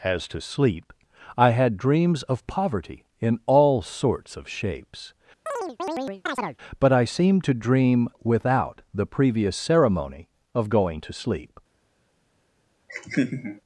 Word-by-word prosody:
As 90 Hz, -3 st, -2 dB
to -, -, -9 dB
sleep, 115 Hz, -, -1 dB, 0.4 s
I 120 Hz, 0 st, +7 dB
had 120 Hz, -3 st, +2 dB
dreams 155 Hz, -, +2 dB
of 130 Hz, -3 st, -4 dB
poverty 195 Hz, 0 st, -4 dB
in 115 Hz, +1 st, 0 dB
all 140 Hz, 0 st, +6 dB
sorts -, -, -3 dB
of -, -, -15 dB
shapes, -, -, -8 dB, 1.7 s
but 135 Hz, -1 st, +6 dB
I 125 Hz, -2 st, +6 dB
seemed 185 Hz, +7 st, +2 dB
to 140 Hz, -3 st, +2 dB
dream 125 Hz, +1 st, +3 dB
without 120 Hz, +3 st, 0 dB
the 100 Hz, 0 st, -2 dB
previous 110 Hz, -, 0 dB
ceremony 90 Hz, -, +1 dB, 0.3 s
of 115 Hz, -4 st, -1 dB
going 90 Hz, -8 st, +1 dB
to -, -, -13 dB
sleep. -, -, -7 dB
125 Hz, 115 wpm, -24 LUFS, 105-135 Hz, 1.7 s, I